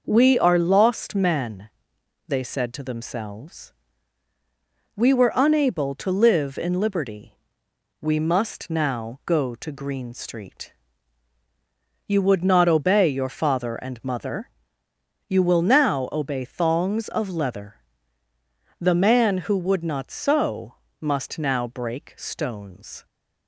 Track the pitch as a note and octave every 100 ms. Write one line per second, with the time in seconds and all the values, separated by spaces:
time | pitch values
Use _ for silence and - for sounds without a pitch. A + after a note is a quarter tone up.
0 | - A3 C4 C4 F3 F3 E3+ F#3+ A3+ A#3
1 | - G3+ F#3+ D#3 A#2+ G2 A2 _ _ _
2 | _ _ - C3+ B2+ C#3 B2 C3 B2+ A#2
3 | - B2 G#2+ G#2 D3 - - _ _ _
4 | _ _ _ _ _ _ _ _ _ -
5 | B3 B3+ B3 - D4 D4+ C#4 E3+ C#3 C#3
6 | - F#3 A#3 F3 C#3 C3 F3+ F3+ G#3 F#3
7 | A#2+ G#2+ G#2 _ _ _ _ _ _ _
8 | D3+ D#3 D#3+ F3+ A3+ - - D#3+ D3 B2
9 | A2+ B2+ - E3 C3 A#2+ - C#3 C#3 C3+
10 | A#2+ A#2+ - A#2 G2 _ - _ _ _
11 | _ _ _ _ _ _ _ _ _ _
12 | - G3+ F#3+ F#3+ F#3 F3+ F3 D#3+ D#3+ G#3
13 | E3+ C3 C3 - D#3 C3 A#2+ A#2 C3 A#2+
14 | C3 B2 C3 C#3+ B3 _ _ _ _ _
15 | _ _ _ F#3 F3 F3 F3+ C#4 B3+ C#3+
16 | C3 D3+ C#3+ C#3 B2 - E3 E3 F#3 G#3+
17 | - A3 G3+ F3 C3+ G#2 G2+ _ _ _
18 | _ _ _ _ _ _ _ _ F3 F3
19 | G3+ B3 A3+ F#3 D#3+ G3 F3 F#3+ E3 C#3+
20 | - - - D4+ D#3+ G#2 G2+ _ _ _
21 | D3+ C#3 - - D3 B2+ A#2+ B2+ A#2+ B2+
22 | - - - - C#3 G#2+ G2+ F2 - -
23 | _ _ _ _